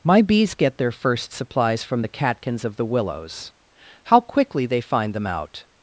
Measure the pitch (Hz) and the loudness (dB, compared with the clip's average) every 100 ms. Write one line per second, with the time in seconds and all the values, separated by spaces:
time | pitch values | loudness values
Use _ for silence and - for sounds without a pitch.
0 | 160 202 202 214 214 - 143 - 123 - | 6 4 6 4 2 2 0 0 -4 0
1 | 131 120 - - 123 135 117 113 - 123 | 0 0 -4 -10 -4 0 0 0 -2 -4
2 | 110 - 139 117 - 120 117 104 117 123 | -4 -2 -2 -2 -6 -4 -6 -4 -2 -2
3 | 98 76 80 - - _ _ _ - - | -2 -6 -12 -14 -18 _ _ _ -20 -20
4 | - 240 - 277 269 147 123 123 - 127 | 2 2 2 -2 0 -2 0 -2 0 -2
5 | 107 104 101 87 76 - - _ | -2 -4 -4 -6 -8 -14 -20 _